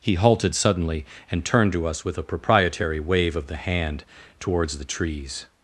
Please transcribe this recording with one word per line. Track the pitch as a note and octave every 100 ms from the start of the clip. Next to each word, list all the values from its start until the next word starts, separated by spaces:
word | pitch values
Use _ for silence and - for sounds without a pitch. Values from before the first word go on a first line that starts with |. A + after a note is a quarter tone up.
He | -
halted | F2 A2+ A2+ F#2+
suddenly, | - A2 F2+ E2 D#2+ D2 - -
and | F2+
turned | - A#2+ G#2
to | F2
us | E2 D#2+ -
with | F2
a |
proprietary | D#2 F2 - G#2+ F2+ - E2 D#2
wave | D#2 F#2 F2 E2
of | D2
the | D#2+
hand | - F2+ D#2+ D2+ - - - _
towards | - F2+ E2 D2
the | C#2+
trees. | - E2+ D2 C2+ - - _